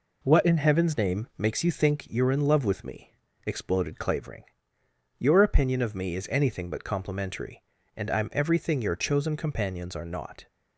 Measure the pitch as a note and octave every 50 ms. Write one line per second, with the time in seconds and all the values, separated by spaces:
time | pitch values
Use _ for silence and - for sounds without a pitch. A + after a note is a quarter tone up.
0 | _ _ _ _ _ C3+ D3 E3+ - F3 E3+ D#3 C#3+ D#3 D3 D#3+ E3+ E3 D3+ -
1 | G#2+ F#2 F2+ G2+ A#2 - _ - G2 A2 - - - F3 - - - D3 D3 D3
2 | - - - A#2+ B2+ B2+ C3+ C#3+ D3 C#3+ D3+ D3 C3 G#2 F#2+ - - - - -
3 | - _ _ _ _ _ _ _ _ G#2+ G#2 - - - F#2 F#2+ F2+ D#2 - _
4 | - - E2 C#2+ - - G#1 G1+ - _ _ _ _ _ _ _ _ _ _ _
5 | _ _ _ _ - C3+ D#3+ F#3+ G#3 G3+ - D#3 C#3 B2+ C3 B2+ B2 A2 G#2 F#2+
6 | F#2 F#2 E2+ F#2 F#2 - G#2+ C#3 D3 B2 - - F2 F2 D#2+ - - - G#2 F#2+
7 | F#2+ G2+ F#2 G2 G2 F#2 - - A#1+ - - - _ _ _ _ _ _ _ -
8 | G#2+ G#2 D2 A2 A2 G#2+ - - D3 D#3 E3 E3+ - - D3+ C3+ A2 F#2+ E2+ -
9 | - - C#3+ C#3+ C#3+ D#3+ D3+ D3 - D3+ - - G#2+ F#2+ F#2 F2 F2 F2 - D#2
10 | E2+ E2+ E2+ E2+ - - - - - _ _ _ _ _ _